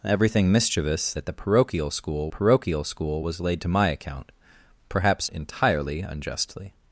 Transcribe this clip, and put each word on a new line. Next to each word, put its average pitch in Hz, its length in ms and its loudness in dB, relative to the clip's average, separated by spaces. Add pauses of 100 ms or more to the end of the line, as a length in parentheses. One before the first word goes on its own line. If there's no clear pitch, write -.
Everything 104 480 4
mischievous 80 640 0
at 73 100 -8
the 80 60 -6
parochial 98 580 2
school 76 380 -4
parochial 90 580 2
school 78 380 -4
was 82 200 -4
laid 87 220 -2
to - 60 -2
my 95 200 4
account, 69 420 -8 (580)
perhaps - 420 0
entirely 78 720 -2
unjustly. - 720 -8 (180)